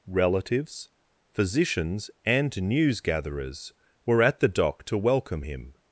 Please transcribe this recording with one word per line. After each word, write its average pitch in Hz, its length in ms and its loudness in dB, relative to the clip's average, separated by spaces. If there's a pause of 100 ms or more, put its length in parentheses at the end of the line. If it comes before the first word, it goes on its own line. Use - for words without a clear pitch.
Relatives, 95 800 -2 (420)
physicians, 101 760 -2 (160)
and 131 340 0
news 120 420 2
gatherers 71 720 -4 (320)
were 117 200 4
at - 160 2
the 131 100 4
dock 85 360 0
to - 120 -4
welcome 104 460 0
him. 67 340 -10 (180)